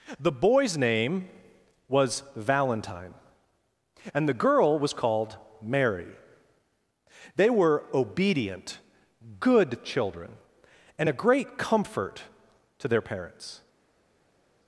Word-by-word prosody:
The 170 +5 +1
boy's 245 - +3
name 125 +10 0 0.6
was 135 0 +1
Valentine, 110 -7 -2 1.0
and 145 +2 0
the 140 - +2
girl 200 - +4
was 145 0 -1
called 110 0 -2 0.2
Mary. 110 -6 -1 1.3
They 195 +6 +5
were 170 -11 +3
obedient, 135 - -1 0.6
good 200 - +3
children, 85 -3 -5 0.6
and 155 +1 +1
a 155 - +2
great 250 - +1
comfort 220 -3 -2 0.6
to - - -4
their - - +2
parents. - - -12
140 Hz, 95 wpm, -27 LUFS, 115-190 Hz, 1.3 s, They